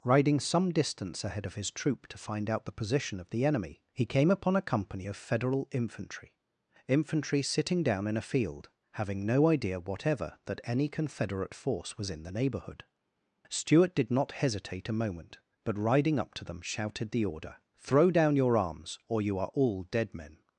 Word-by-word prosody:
Riding 145 +3 +6
some 175 +7 +2
distance 125 - -1
ahead 105 -1 -5
of 95 - -7
his 100 -2 -3
troop - - -2
to - - -14
find 105 0 -5
out 110 -1 -1
the - - -8
position 115 -3 -2
of 90 0 -15
the 115 +4 0
enemy, 150 0 -1
he 125 - 0
came 135 - +4
upon 190 -1 +2
a 195 - +4
company 95 - -3
of 100 0 -7
Federal 125 +5 -1
infantry 120 -6 -6 0.5
infantry 145 +1 +2
sitting 160 +5 +1
down 105 -4 +1
in 105 - -1
a 110 - -1
field, 90 - -2 0.2
having 100 -2 -4
no 130 +8 +5
idea 120 -13 +2
whatever 100 - -3
that - - -5
any 130 +5 0
Confederate 105 - -4
force - - -4
was 100 -2 -5
in 80 -3 -9
the 90 - -11
neighborhood. 110 - -4 0.6
Stuart 175 +4 +5
did 140 -6 +1
not 130 +3 0
hesitate 100 -7 -2
a 110 -1 -2
moment, 95 -8 -5 0.3
but - - -2
riding 140 +8 +4
up - - -3
to - - -8
them 85 +1 -11
shouted 105 +5 -5
the 115 -4 +1
order, 80 -4 -8 0.2
"Throw 150 +8 +5
down 155 -4 +5
your 125 -3 +5
arms, 85 -7 -2
or 110 -2 0
you 100 -2 -1
are 95 - -3
all 115 -10 +2
dead 115 +2 -2
men." 75 -2 -14
115 Hz, 190 wpm, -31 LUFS, 100-140 Hz, 0.6 s, Riding